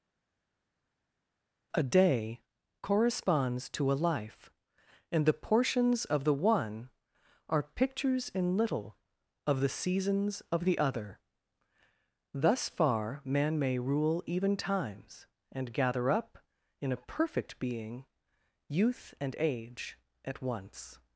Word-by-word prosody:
A 160 - +2
day 125 -8 +3 0.4
corresponds 165 - +2
to 140 -2 0
a - - +4
life, 140 -8 -2 0.6
and 155 -3 +2
the 155 - +7
portions 245 - +2
of 150 -1 -1
the 150 - +5
one 135 - +1 0.6
are 150 -2 +1
"pictures 260 - 0
in 185 0 0
little" 110 - -1 0.5
of 135 -2 +2
the 140 - +3
seasons 200 +4 0
of 170 +1 0
the 185 - +3
other. 120 -9 -1 1.1
Thus 165 - +3
far 130 -3 0
man 145 +3 +1
may 130 -3 +1
rule 150 +6 +1
even 195 +3 +1
times, 130 - -4 0.2
and 130 -3 -5
gather 125 0 +1
up, 225 +2 -1 0.4
in 135 -2 -2
a 125 - -1
perfect 315 - -3
being, 120 0 -6 0.6
youth 215 +11 0
and 135 -2 -3
age 120 - -3 0.3
at 135 0 -7
once. 115 -7 -7
150 Hz, 115 wpm, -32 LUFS, 125-195 Hz, 1.1 s, the